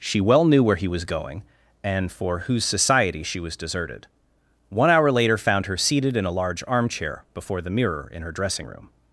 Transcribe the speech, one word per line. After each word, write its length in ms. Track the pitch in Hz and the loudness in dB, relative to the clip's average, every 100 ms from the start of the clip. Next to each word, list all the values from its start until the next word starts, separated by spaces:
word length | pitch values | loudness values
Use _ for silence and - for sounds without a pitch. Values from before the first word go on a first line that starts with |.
She 160 | - 107 | -2 0
well 260 | 98 139 | 6 6
knew 180 | 170 139 | 8 6
where 180 | 117 90 | 6 2
he 60 | 95 | 0
was 180 | 87 | -4
going 380 | 85 80 76 78 - _ _ _ | -4 -6 -6 -12 -14 _ _ _
and 280 | 101 95 92 | -4 -2 -4
for 380 | - 92 87 90 | -4 -4 -4 -2
whose 160 | 120 | -2
society 560 | - 101 - 131 98 80 | 0 0 4 4 2 -2
she 180 | 78 92 | -8 -8
was 160 | 82 | -8
deserted. 520 | - 82 90 82 - - _ _ _ _ _ _ | -8 -6 -6 -6 -10 -18 _ _ _ _ _ _
One 200 | 101 156 | 0 4
hour 220 | 165 147 | 4 4
later 260 | 123 117 110 | 4 2 2
found 300 | - 98 95 | 2 0 -2
her 100 | 92 | -2
seated 400 | - 143 135 117 | 0 0 0 0
in 80 | |
a 60 | 95 | -2
large 320 | 90 90 87 - | -2 -4 -6 -2
armchair 560 | 123 117 - 76 67 _ | 0 0 -4 -6 -8 _
before 260 | - - 95 | -14 -6 -6
the 140 | 85 | -2
mirror 340 | 107 117 76 67 | 0 0 -2 -8
in 120 | 85 | -12
her 80 | 82 | -10
dressing 340 | 80 95 - | -6 -4 -4
room. 280 | 67 50 - _ _ | -10 -16 -20 _ _